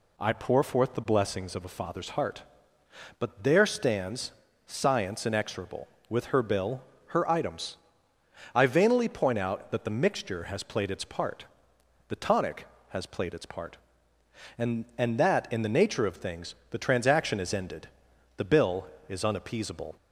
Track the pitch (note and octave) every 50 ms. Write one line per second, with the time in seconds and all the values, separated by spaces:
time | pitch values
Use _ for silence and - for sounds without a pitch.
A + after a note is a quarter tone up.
0 | _ _ _ _ - G#2+ A2 - - - B2+ C3 C#3+ - - B2+ B2+ C3 - -
1 | A#2 - A2 G#2 G2 - - G2 F#2 F2+ - F#2+ F2 F#2 - - F#2+ F2 - F#2
2 | F2+ - - - C#3 - - - - - _ _ _ _ _ _ _ _ - -
3 | - - - _ A#2 G#2+ - - G2+ C3+ D#3 F#3+ G#3+ G3 - - - C3 G#2+ G2
4 | F#2 F#2 A2+ B2+ - - - _ _ _ _ _ _ - - - - C#3 C3+ A#2+
5 | G2 F#2 A2 - - A#2 A2 G#2+ G#2+ - - - F2+ E2+ D2+ - - _ _ _
6 | _ _ A2 A#2+ - - - C3+ A#2 G2+ A2 G2 F#2 G#2+ C3 C3 - - - _
7 | _ - - E3+ E3+ - E3 E3+ C#3 F2 E2+ E2+ - - - _ _ _ _ _
8 | _ _ _ _ _ _ _ - - - - B2 C3+ C3 A#2 E3 G3 A3+ B3 B3
9 | A#3 A3 - - D#3 C3 B2 G#2 F#2 F#2 G2 - - - - A2+ - G#2 G#2+ A2+
10 | D3+ G3+ - - - - G2 E2+ E2+ - G2 G2+ - - - A2+ G2+ F#2+ F#2+ -
11 | - - - - E3 G#2+ - - - - _ _ _ _ _ _ _ _ _ _
12 | _ _ G#2 - - - G#3 A#3 C3+ F2 D2 - - - - _ _ _ - F#2+
13 | F2+ - - - F#2+ E2+ E2 E2 - - - F2 E2+ E2 - - _ _ _ _
14 | _ _ _ _ _ _ _ - - - - - A#2+ A#2+ A#2 A2+ A2+ - - -
15 | B2 A#2+ A#2 A#2 D3+ G3 E3+ B2+ - - A#2+ A2+ A2 G#2 A2 D3+ G#3 G#3+ - -
16 | A2+ F#2+ F2 - - F#2+ E2+ E2+ F2 - - _ _ _ - A#2 - - C3 B2
17 | A#2 C3 C#3+ D#3+ D#3 - - G2+ F2+ - - G2 F#2+ F2 E2+ D#2+ - - _ _
18 | _ _ _ _ _ _ _ - G#2 F#2 D3+ D#3 A#2+ F#2 F2+ F#2+ - - - -
19 | - - G2 F2+ - G#2+ G#2 F#2 - - B2 A2+ G#2 - F2+ D#2+ D#2 D#2 - _
20 | _ _